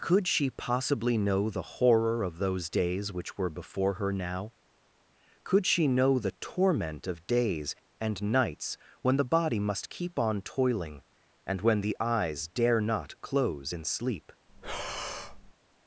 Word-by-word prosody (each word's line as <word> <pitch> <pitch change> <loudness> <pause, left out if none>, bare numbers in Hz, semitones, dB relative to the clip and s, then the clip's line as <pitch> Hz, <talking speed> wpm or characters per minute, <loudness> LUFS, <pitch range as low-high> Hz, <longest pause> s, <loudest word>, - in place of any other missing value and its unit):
Could 185 +2 +3
she 140 -6 +3
possibly 125 -1 0
know 100 0 +2
the - - -3
horror 115 -2 +3
of 90 -3 -4
those 95 -3 -1
days 95 +3 0
which 90 -1 -7
were 90 -3 -1
before 95 +5 -2
her 100 0 -2
now? 95 +3 -4 0.9
Could 195 0 +3
she 165 -4 +5
know 130 0 +4
the 105 -6 -1
torment 150 - 0
of 85 -2 -6
days 105 -12 +1 0.2
and 110 -3 -2
nights 115 +4 +1 0.3
when 130 +1 +4
the 140 - +4
body 160 -4 +2
must 105 -1 -2
keep 175 0 -6
on 110 -3 +1
toiling, 95 - -1 0.4
and 95 -1 -3
when 110 -1 +4
the 105 +1 -1
eyes 85 -11 0
dare 120 +5 +3
not 110 +1 -2
close 110 - -1
in 85 -2 -7
sleep? 115 +1 -2
110 Hz, 150 wpm, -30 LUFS, 95-125 Hz, 0.9 s, she